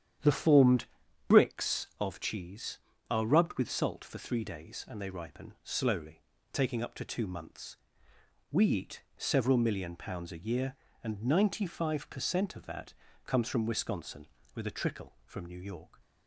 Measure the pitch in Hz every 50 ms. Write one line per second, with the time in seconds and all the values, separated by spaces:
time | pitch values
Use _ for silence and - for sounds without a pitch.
0 | _ _ _ _ - 147 131 - - 165 147 143 131 127 127 120 - - _ _
1 | _ _ _ _ - - 202 214 127 - - - - - - - - - _ _
2 | 104 95 - - - - - 101 87 85 98 107 - - - - _ _ _ _
3 | _ _ 120 110 110 110 135 160 175 - - - 127 - - - 156 110 - -
4 | - - - 104 - - 127 117 107 - 87 76 80 101 113 - - - 127 104
5 | 101 98 92 90 82 80 - - 92 92 - _ _ - - - 135 123 107 87
6 | 76 78 - _ _ _ _ _ _ _ - - 135 131 131 113 117 - - -
7 | 113 - - - 110 92 90 85 80 - _ - - - - _ _ _ _ _
8 | - - - - _ _ _ _ _ _ - 180 220 185 120 92 - - - -
9 | _ _ _ - - - - 135 113 127 131 120 117 117 104 98 92 85 85 -
10 | - 107 92 87 85 85 90 82 87 107 120 127 131 135 135 _ _ _ _ _
11 | - 113 107 101 110 123 151 185 214 202 - - 208 165 - - 170 156 156 143
12 | - _ - - - - - 180 202 - - - - - 82 - - - - -
13 | - - - - _ - - 123 113 - - 117 110 113 107 - - - 104 87
14 | 80 - - 76 76 - _ _ - - - 117 101 107 - - - 156 - -
15 | 73 65 - - - - - 98 87 87 90 90 92 101 95 78 82 - - -
16 | _ _ _ _ _